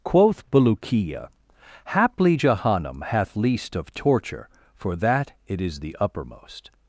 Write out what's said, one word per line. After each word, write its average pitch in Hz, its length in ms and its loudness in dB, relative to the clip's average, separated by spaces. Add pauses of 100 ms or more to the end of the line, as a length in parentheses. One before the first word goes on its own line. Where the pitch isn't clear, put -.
Quoth 202 480 4
Bulukiya, 107 760 2 (560)
'Haply 185 520 2
Jahannam 92 680 0
hath 104 320 -2
least 113 400 -2
of 82 160 -6
torture - 560 -2 (280)
for 90 200 -4
that 123 380 -2 (120)
it 95 140 -6
is 82 200 -4
the 78 200 -10
uppermost.' - 720 -8 (180)